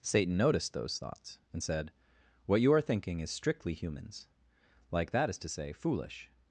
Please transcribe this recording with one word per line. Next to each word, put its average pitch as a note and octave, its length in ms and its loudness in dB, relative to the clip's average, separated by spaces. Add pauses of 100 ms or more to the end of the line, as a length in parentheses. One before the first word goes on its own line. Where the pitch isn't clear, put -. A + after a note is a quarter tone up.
Satan F2+ 340 4
noticed G#2+ 380 4
those - 260 -6
thoughts, - 420 -12 (120)
and E2+ 120 -6
said: D#2 300 -4 (540)
"What G#2 160 4
you C3 120 6
are D#3 80 6
thinking G2 380 -2
is D#2+ 120 -4
strictly - 420 -2
humans D#2+ 540 -8 (640)
like E2+ 200 0
that C3+ 180 2
is F2+ 100 -6
to D#2+ 100 -8
say, D2 240 -6
foolish. - 560 -4 (220)